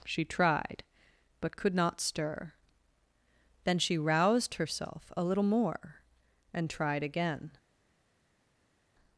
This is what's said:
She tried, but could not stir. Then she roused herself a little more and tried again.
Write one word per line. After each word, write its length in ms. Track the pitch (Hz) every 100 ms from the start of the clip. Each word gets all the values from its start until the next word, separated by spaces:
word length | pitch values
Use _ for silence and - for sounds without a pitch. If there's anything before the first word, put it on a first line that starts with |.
She 200 | - -
tried, 580 | 156 - 175 151 50 - - _ _ _ _ _
but 180 | 165 -
could 180 | 208
not 260 | 180 170 -
stir. 520 | - - 151 - 160 _ _ _ _ _ _ _ _ _ _ _
Then 160 | - 175
she 180 | - 165
roused 580 | 151 156 185 240 -
herself 560 | - 160 - - - -
a 80 | -
little 200 | 175 190
more 580 | 202 220 202 - 160 - _ _ _ _ _
and 160 | - 165
tried 340 | - 151 147
again. 480 | 147 170 170 147 151 - _ _ _ _ _ _ _ _ _ _ _ _ _ _ _